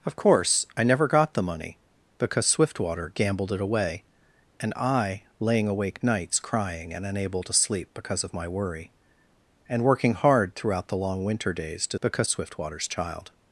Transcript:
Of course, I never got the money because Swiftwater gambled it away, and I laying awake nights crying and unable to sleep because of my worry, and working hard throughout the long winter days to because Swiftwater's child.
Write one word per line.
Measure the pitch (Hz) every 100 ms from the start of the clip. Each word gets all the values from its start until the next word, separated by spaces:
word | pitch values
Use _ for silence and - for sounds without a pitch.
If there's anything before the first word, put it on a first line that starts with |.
Of | -
course, | - 208 123 87 - -
I | -
never | 117 131 147
got | 151 156
the | -
money | 90 80 82 - _ _ _ _
because | 120 - -
Swiftwater | - 156 - 87 85 85
gambled | - 101 98 95
it | 98
away, | 98 110 90 82 _ _ _ _ _ _
and | 110
I | - 123 135 101 95 _ _
laying | 110 117 104
awake | 101 98 -
nights | 123 107 82 -
crying | - 113 98 82 82
and | 87
unable | 98 101 98 92
to | -
sleep | - - 101 -
because | - - 98
of | 87
my | 90 85
worry, | 92 98 80 87 _ _ _ _ _ _ _ -
and | 120
working | 123 131 123
hard | 107 147 131 95
throughout | - 113 92 -
the | 95
long | 95 95
winter | 98 110 98
days | 82 80 85 -
to | -
because | 113 - 117
Swiftwater's | - 82 - 78 78 -
child. | - 85 78 82 _ _